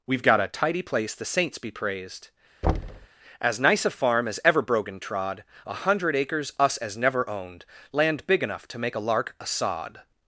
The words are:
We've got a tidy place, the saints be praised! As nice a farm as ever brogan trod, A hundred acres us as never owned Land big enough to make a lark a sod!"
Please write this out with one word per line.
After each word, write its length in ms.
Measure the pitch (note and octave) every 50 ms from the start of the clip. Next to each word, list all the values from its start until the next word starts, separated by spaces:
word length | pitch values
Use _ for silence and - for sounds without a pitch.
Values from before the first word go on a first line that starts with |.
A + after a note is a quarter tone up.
| _
We've 160 | - C3 B2 A#2+
got 180 | C3 A2+ G#2
a 60 | G2
tidy 340 | F#2+ - - D#3 D#3 E3+ F3+
place, 340 | F3 - - A#2 A2 G#2+ -
the 100 | - A2
saints 340 | - - F3+ F3+ D3 - -
be 100 | - A2
praised! 600 | G2+ - A2 G2+ G2 F#2+ F#2 F#2 - - - - _ _ _ _ _ _ - - - - - - - - - _ _ _ - - - -
As 200 | - A#2+ A2 A2
nice 260 | C3 D#3 G#3 G3 -
a 40 | G3+
farm 380 | - - C#3+ B2 A#2 A#2 A#2+
as 120 | A#2 G2+ - -
ever 200 | E3 D#3+ D#3 A#2
brogan 360 | - A#2+ A2 G2 G2+ F#2+ F#2+
trod, 440 | - - G#2+ G2 F#2+ F#2+ F#2+ F2+ - _ - - -
A 60 | - G#2
hundred 420 | - - C#4 G3+ G3 F3 E3 C#3+
acres 360 | C3+ C#3+ - D#3+ D#3 C#3+ - -
us 200 | - C#3 C3+ -
as 200 | - A#2 G#2+ G2+
never 320 | A2+ A#2+ C3+ C3 B2 B2 G#2
owned 340 | G#2 G2 F#2 F2+ F2+ F2 - _ - - - _
Land 340 | - C#3+ D#3 D#3+ D#3 C3+ -
big 160 | - F#3+ F#3
enough 260 | C#3+ A2 F#2+ F2 - _
to 100 | - A#2+
make 160 | A#2+ A#2+ -
a 40 | A2+
lark 360 | G#2 A2+ A2 A#2 - - - _
a 60 | -
sod!" 560 | - - - B2 G2+ F2 E2 - A1+ - - - _ _ _ _